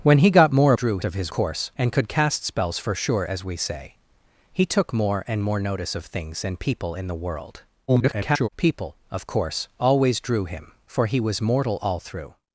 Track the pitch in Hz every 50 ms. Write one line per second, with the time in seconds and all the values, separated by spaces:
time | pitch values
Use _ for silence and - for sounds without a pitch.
0 | - 147 147 143 151 202 170 185 160 147 135 135 143 143 123 - 127 117 104 92
1 | - 98 87 101 90 82 - - 104 82 82 - - - _ - 123 120 - 143
2 | 117 - - 156 151 151 - - - - - - 92 87 85 - - 113 98 -
3 | - - 123 101 90 85 95 92 95 92 87 87 - - 87 71 67 - _ _
4 | _ _ _ _ _ _ _ _ _ _ - - 185 - - 208 180 - - 110
5 | 107 101 101 95 - - 110 107 101 104 104 101 98 101 98 95 87 - - -
6 | - - - 92 80 80 82 - - 98 92 - - 143 123 _ - 85 82 92
7 | 95 90 87 80 85 90 82 73 - - - - _ _ _ _ _ - 127 127
8 | 107 - - 104 98 - 147 - 123 107 _ - - 165 - - 95 90 - _
9 | _ _ - 95 - - - 113 87 80 - - - _ _ _ 123 127 139 139
10 | 135 127 117 - - - 120 107 95 80 85 78 - - _ _ _ _ - -
11 | 117 101 113 127 110 110 101 - 110 110 120 135 135 117 101 90 - 101 90 82
12 | - - - 87 73 69 - _ _ _